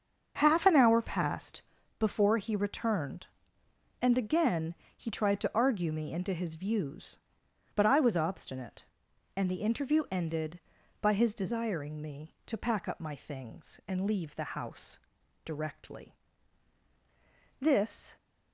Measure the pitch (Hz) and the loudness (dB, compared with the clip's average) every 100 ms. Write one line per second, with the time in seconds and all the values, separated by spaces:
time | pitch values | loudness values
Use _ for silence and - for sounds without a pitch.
0 | _ _ _ - 294 330 381 311 233 226 | _ _ _ 4 4 6 6 8 8 6
1 | - 196 156 160 - - _ _ _ _ | 2 -2 -2 -2 -8 -14 _ _ _ _
2 | 220 - 202 220 208 208 202 - 226 196 | 0 4 4 4 0 -2 -2 -2 -2 0
3 | 139 165 - _ _ _ _ _ _ _ | -2 -8 -14 _ _ _ _ _ _ _
4 | 254 247 214 330 285 170 160 - - _ | 2 2 2 2 2 2 -2 -6 -18 _
5 | - - 202 202 - - 262 208 170 156 | -8 -2 0 2 0 2 2 2 -2 -2
6 | 156 160 180 170 170 160 190 220 143 - | -4 -4 -4 -4 -4 -6 -2 -2 -2 -8
7 | - - _ _ _ _ _ - 208 277 | -14 -16 _ _ _ _ _ 2 4 4
8 | 254 170 160 - - 131 120 - _ _ | 4 2 -2 -4 -8 -8 -10 -14 _ _
9 | _ _ _ - 190 180 208 233 269 311 | _ _ _ -2 -2 0 -2 -2 0 0
10 | - 185 165 160 156 170 _ _ _ _ | 0 -2 -2 -2 -4 -8 _ _ _ _
11 | 208 202 233 - 185 233 233 170 147 151 | 0 4 2 0 -4 -2 -2 -4 -4 -8
12 | 151 143 156 _ - 214 233 208 - - | -8 -10 -14 _ -10 -4 -2 -2 -2 -6
13 | 156 147 - 135 120 113 - - - 185 | -6 -8 -8 -10 -10 -12 -16 -16 -6 -2
14 | 196 208 156 - 151 - 120 - - - | 0 -2 -4 -6 -6 -6 -8 -10 -16 -16
15 | _ _ _ _ - 147 151 - - - | _ _ _ _ -8 -4 -6 -6 -14 -14
16 | - _ _ _ _ _ _ _ _ _ | -14 _ _ _ _ _ _ _ _ _
17 | _ _ _ _ _ _ 285 240 220 - | _ _ _ _ _ _ 2 4 2 -4
18 | - - _ _ _ | -8 -12 _ _ _